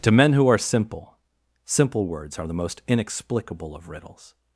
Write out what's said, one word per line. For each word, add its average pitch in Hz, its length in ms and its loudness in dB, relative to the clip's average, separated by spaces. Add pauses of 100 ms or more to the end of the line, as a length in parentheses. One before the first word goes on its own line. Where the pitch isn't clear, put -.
To 113 100 4
men 139 220 6
who 139 140 4
are 120 100 6
simple, - 600 -4 (440)
simple 113 440 0
words 76 320 -10
are 82 80 -8
the 82 80 -6
most 87 320 -6
inexplicable 104 880 -6
of 80 120 -18
riddles. - 460 -18 (220)